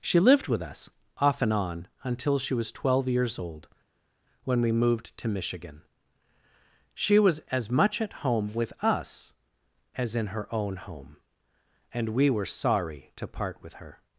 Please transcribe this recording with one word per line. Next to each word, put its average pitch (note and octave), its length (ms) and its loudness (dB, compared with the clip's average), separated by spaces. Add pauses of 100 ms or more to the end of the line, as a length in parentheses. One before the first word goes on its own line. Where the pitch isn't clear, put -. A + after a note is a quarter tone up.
She - 180 2
lived C4 280 6
with G#2 160 0
us, - 260 -10 (300)
off C#3+ 240 2
and A2 100 2
on, F2 340 -2 (160)
until C3 360 0
she C3 160 -2
was A#2 160 -2
twelve C3 360 0
years B2 300 0
old, E2+ 300 -8 (760)
when B2 180 0
we A#2 100 2
moved A#2 460 2
to - 100 -6
Michigan. F2 540 -6 (1120)
She - 260 4
was F3+ 200 6 (120)
as A#2 200 -2
much D#3 280 2
at - 220 -6
home A2 320 0
with A#2 180 -2 (120)
us - 500 -2 (600)
as A#2 200 -2
in A2+ 120 0
her G#2 260 -6
own G#2 240 -2
home D2+ 400 -12 (760)
and A#2 160 -2
we C3 200 4
were G#2+ 160 0
sorry F2+ 720 -2
to - 100 -8
part F#2+ 380 -6
with E2 120 -14
her." D#2 260 -16 (180)